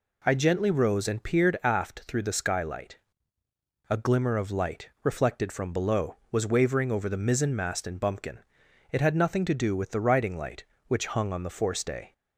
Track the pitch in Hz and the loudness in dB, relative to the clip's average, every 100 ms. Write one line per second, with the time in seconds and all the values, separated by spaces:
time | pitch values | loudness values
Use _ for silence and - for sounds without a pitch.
0 | _ _ - 135 156 180 208 151 117 101 | _ _ 0 4 4 4 2 4 4 2
1 | 101 104 - 170 180 170 127 107 - - | 0 -4 0 2 2 2 0 0 -2 -10
2 | - 120 107 - - 92 80 64 - - | -6 -4 -2 -2 -2 -2 -2 -8 -12 -20
3 | _ _ _ _ _ _ _ _ _ 110 | _ _ _ _ _ _ _ _ _ -2
4 | 117 123 123 113 101 98 87 80 - _ | 2 2 4 0 0 -2 -2 -4 -16 _
5 | - - 123 - 98 - 92 87 95 107 | -4 2 0 2 -6 -4 -4 -2 2 0
6 | 80 - _ 113 107 120 127 131 131 107 | 0 -8 _ -2 2 4 4 2 0 -2
7 | 98 95 107 123 143 123 90 - - 92 | -2 -2 0 0 0 -2 -4 -4 -8 -2
8 | 101 98 90 64 _ _ _ _ _ 127 | -2 -2 -10 -14 _ _ _ _ _ 0
9 | 151 156 170 196 180 139 113 95 95 110 | 2 2 0 0 0 0 0 0 -2 0
10 | 117 131 110 87 67 62 - _ _ 117 | 2 2 2 -6 -8 -12 -20 _ _ -2
11 | - 117 104 90 87 - 101 90 - 64 | 0 -2 -2 -2 -6 -2 -2 -2 -6 -8
12 | - _ _ | -12 _ _